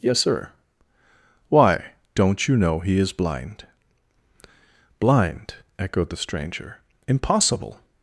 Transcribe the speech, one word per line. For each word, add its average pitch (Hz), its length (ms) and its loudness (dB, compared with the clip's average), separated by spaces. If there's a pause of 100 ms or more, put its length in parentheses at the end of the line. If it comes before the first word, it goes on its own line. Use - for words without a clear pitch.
'Yes, 123 180 0
sir? - 340 -2 (960)
Why, 120 440 4 (220)
don't 98 320 2
you 135 100 2
know 82 220 2
he 95 200 0
is 95 140 0
blind?' 80 540 -6 (1300)
'Blind!' 110 560 0 (240)
echoed 90 300 -4
the 85 80 -8
stranger; - 640 -10 (280)
'impossible!' 131 760 -2 (220)